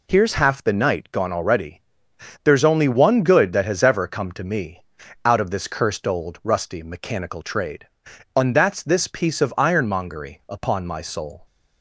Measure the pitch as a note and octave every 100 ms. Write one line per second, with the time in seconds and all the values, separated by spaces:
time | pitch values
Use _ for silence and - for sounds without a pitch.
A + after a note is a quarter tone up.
0 | _ F#3+ A3+ - C#3 C3+ - G2+ C#3 F2+
1 | - A2 F#2 F2 F2 A#2 D#2 - _ _
2 | _ _ - - D3+ C#3 D#3 D#3+ D3 A#2
3 | E3 A#3+ E3+ F#3 G2+ G2 G2 F#2+ B2+ G#2
4 | F2 - F#2 E2+ F#2 G#2+ D#2+ - _ _
5 | - - A#2+ A#2 F#2+ F#2+ - - A2 -
6 | A2 F2+ E2 E2+ G#2+ G#2 - E2+ E2 F2
7 | - G#2+ F2 E2 - G#2+ E2+ C#2+ - _
8 | - - _ C3 C3 B2+ F#3 - C#3+ F3+
9 | - - E3+ - C3 - D3 F3 A2+ F#2+
10 | F2+ D#2 C#2+ - - G#2+ - G2+ F2 D#2+
11 | D#2+ - D2+ D2 - _ _ _